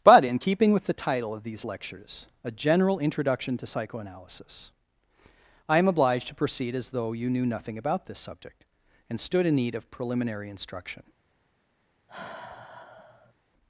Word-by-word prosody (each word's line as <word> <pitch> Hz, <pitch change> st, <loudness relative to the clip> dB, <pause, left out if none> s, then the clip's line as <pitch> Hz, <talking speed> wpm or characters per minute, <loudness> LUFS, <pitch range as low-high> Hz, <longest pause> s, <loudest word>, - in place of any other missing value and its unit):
But, -, -, +13 dB
in 125 Hz, -1 st, 0 dB
keeping 195 Hz, -, +4 dB
with 200 Hz, -3 st, +2 dB
the 175 Hz, -, 0 dB
title 115 Hz, -7 st, -2 dB
of 110 Hz, 0 st, -12 dB
these 110 Hz, -2 st, -7 dB
lectures -, -, -9 dB, 0.2 s
A 120 Hz, -, -6 dB
General 170 Hz, -, +3 dB
Introduction 140 Hz, -4 st, -1 dB
to -, -, -11 dB
Psychoanalysis 100 Hz, -5 st, -9 dB, 1.0 s
I 155 Hz, +1 st, +6 dB
am 180 Hz, -, +5 dB
obliged 125 Hz, -9 st, +3 dB
to 150 Hz, -, -10 dB
proceed 140 Hz, -4 st, -2 dB
as 130 Hz, 0 st, -5 dB
though 115 Hz, -3 st, -3 dB
you 120 Hz, +2 st, -3 dB
knew 125 Hz, 0 st, 0 dB
nothing 110 Hz, -1 st, -5 dB
about -, -, -2 dB
this -, -, -10 dB
subject, -, -, -10 dB, 0.4 s
and 115 Hz, -1 st, -6 dB
stood 180 Hz, -1 st, +2 dB
in 155 Hz, -, +4 dB
need 120 Hz, -3 st, 0 dB
of 115 Hz, -, -12 dB
preliminary 120 Hz, -5 st, -4 dB
instruction. 100 Hz, -2 st, -8 dB
125 Hz, 150 wpm, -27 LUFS, 115-150 Hz, 1.0 s, But